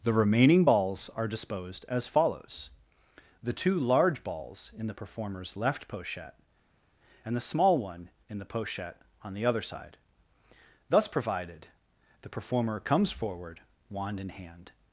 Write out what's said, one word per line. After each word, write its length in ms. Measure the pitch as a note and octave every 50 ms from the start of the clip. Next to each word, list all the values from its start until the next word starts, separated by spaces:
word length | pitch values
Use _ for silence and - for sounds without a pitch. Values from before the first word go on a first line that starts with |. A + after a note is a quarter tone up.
| -
The 100 | A#2 A2
remaining 520 | A2 G#2+ G#2 G#2+ A#2 B2+ C#3 E3+ F#3
balls 480 | F3+ D3 A#2 G#2 F#2+ F#2+ G2 - - - -
are 100 | - A2+
disposed 580 | G#2+ A2 A2 - - G#2+ F#2+ F2+ F2+ F#2 - - -
as 180 | B2 B2+ -
follows: 640 | - - D3+ E3 C#3+ F2 D2 - - - - - - - _ _ _ _ _ _ _ _ - _ _ _ _
the 100 | G#2+ A#2+
two 240 | A#2 - - F#3 G3 F3
large 420 | C3 A#2+ B2 C#3 E3+ F#3 D3 -
balls 480 | - G2 E2+ D#2+ C#2+ A#1+ - - - - - -
in 80 | A2
the 80 | A2 G2
performer's 640 | - G#2+ - - - G#2+ G2+ G2 F#2 F#2 - -
left 320 | G2 A2 C3 C#3 - - -
pochette, 480 | - F#2+ F2+ - - - - C2+ _ _ _ _ _ _ _ _ _ _ _ _ _ _ _ _ - _ _
and 100 | A2 A#2
the 60 | A#2+
small 360 | - - - D#3 F3+ G3 F3+
one 320 | C#3 G#2 F#2 E2+ F2 F2 F2+ _ _ _ _
in 100 | G#2+ G2+
the 60 | G2+
pochette 580 | _ - A#2 G#2+ - - - F2+ F2 - _ _ _ _ _
on 120 | - G2+ F#2+
the 120 | G2+ A2
other 160 | B2 A#2 A2
side. 360 | - - - - - - - _ _ _ _ _ _ _ _ _ _ _ - _ - _ _ _ _ _
Thus 200 | E3 G#3 G#3+ -
provided, 580 | - C3+ - A#2+ G2 F2+ F2+ E2+ E2+ D#2+ D#2+ - _ _ _ _ _ _ _ _ _ _
the 80 | - G2
performer 500 | - - - - B2+ B2 A#2 A2+ G#2+ G#2
comes 320 | - - C#3 F3 G#3 F#3+
forward, 480 | - - A#2 G#2 F2+ F2 F2+ E2 E2 - _ _ _ _ _ _
wand 320 | G2 G2 G2 G2+ G#2 F#2+
in 80 | G2 F#2+
hand. 420 | - - F2+ E2+ E2+ F2 F#2+ - _ _ _ _